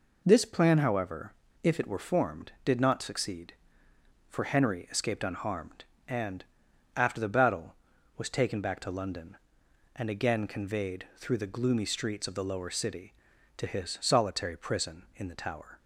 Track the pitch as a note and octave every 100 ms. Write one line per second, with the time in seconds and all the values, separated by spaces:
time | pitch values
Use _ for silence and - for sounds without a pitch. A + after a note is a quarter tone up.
0 | _ _ F3+ A#3 - - E3 D#3+ C#3 G2
1 | F2+ D#2+ - _ _ _ E3+ D#3 - F#2+
2 | - - D#2+ D#2 F#2+ - - B2 C3 B2+
3 | - G#2 - F2 F2 - _ _ _ _
4 | _ _ _ - A2 C#3 B2+ F2+ E2+ -
5 | - G2+ F#2+ F2 A2 F2 D#2 - - _
6 | - B2 G#2+ F#2 - _ _ _ _ -
7 | B2 - G#2+ A#2 B2+ F2+ F#2+ - _ _
8 | _ - - - B2 G#2+ G2+ F2+ - F#2
9 | F#2+ F2 E2 G2+ _ _ _ _ _ -
10 | A2 G2+ B2 A2+ G#2 G#2+ G2 G#2+ F#2+ F#2
11 | - - - A#2 G2+ A#2+ B2+ A#2+ G2 -
12 | A#2 G#2 - G2 F#2+ F#2+ F2+ - A2+ F2+
13 | F2+ _ _ _ _ - G#2+ G#2 F2+ -
14 | - C3 G#2 - F#2 E2 - G#2+ - D#2+
15 | - - F#2+ E2+ F#2 D#2 - -